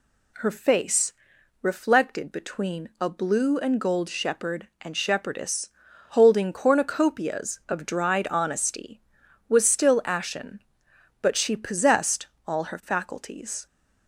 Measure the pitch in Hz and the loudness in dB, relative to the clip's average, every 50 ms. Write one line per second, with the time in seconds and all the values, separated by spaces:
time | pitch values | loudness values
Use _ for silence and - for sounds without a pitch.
0 | _ _ _ _ _ _ _ - - 214 208 - - - 240 180 - - - - | _ _ _ _ _ _ _ -4 -4 -4 -4 0 2 4 4 4 2 0 -2 -2
1 | - - _ _ _ _ _ _ _ _ _ _ - 185 185 - - 226 233 254 | -2 -2 _ _ _ _ _ _ _ _ _ _ -4 -4 -4 -4 2 4 4 4
2 | 262 254 _ - - - - 165 - - - - 196 190 170 165 160 - _ _ | 4 2 _ -10 -10 -8 -10 -10 -12 -10 -8 -6 -6 -4 -6 -8 -10 -12 _ _
3 | 180 175 175 - 185 180 202 226 254 277 285 285 - 262 262 226 - 185 180 180 | -4 -4 -4 -4 0 0 2 2 2 0 0 0 0 0 0 0 0 0 0 0
4 | 175 175 - - - 160 151 _ - 170 170 170 - _ _ _ - 165 156 - | -2 -4 -6 -6 -4 -4 -4 _ -6 -8 -8 -8 -10 _ _ _ -14 -8 -6 -4
5 | - - 196 196 - 175 - - - - - - - - _ _ _ - - - | 0 0 -2 -2 -2 -8 -8 -8 -6 -6 -6 -6 -8 -10 _ _ _ -20 -20 -20
6 | - _ - 233 226 226 214 208 196 185 180 - - 254 277 285 277 277 - - | -20 _ 6 8 8 8 8 6 0 -2 -6 0 2 4 4 4 2 -2 0 2
7 | 311 311 302 - 160 151 - - - - - - _ - 180 160 156 - 170 175 | 2 2 2 -2 -6 -6 -6 -6 -8 -8 -10 -12 _ -6 -6 -6 -4 -6 -4 -2
8 | 175 180 185 196 190 - - 170 170 156 143 - - - - - - - - _ | 0 0 0 0 -2 0 -2 -2 -2 -2 -2 -4 -4 -6 -6 -8 -16 -18 -20 _
9 | _ _ _ _ _ _ _ _ _ _ 226 233 226 - - - 302 285 254 226 | _ _ _ _ _ _ _ _ _ _ 4 4 6 4 2 4 4 4 4 4
10 | - - 180 170 - - - - - - 202 208 _ _ _ _ _ _ _ _ | 0 -2 -4 -4 -6 -8 -10 -10 -12 -14 -16 -20 _ _ _ _ _ _ _ _
11 | _ _ _ _ - 190 - - - - 220 214 214 - 202 175 226 277 247 - | _ _ _ _ 0 0 0 0 -2 -2 -4 -4 -4 -8 -4 2 4 4 4 4
12 | - - - - - _ _ _ _ - 165 156 160 - - 170 _ - 202 180 | 0 -4 -4 -4 -6 _ _ _ _ -4 -4 -4 -4 -6 -10 -14 _ -4 -4 -4
13 | 180 - - - - - - - - 220 - - - _ _ _ _ _ _ _ | -4 -6 -12 -12 -12 -14 -14 -14 -12 -10 -10 -12 -12 _ _ _ _ _ _ _
14 | _ | _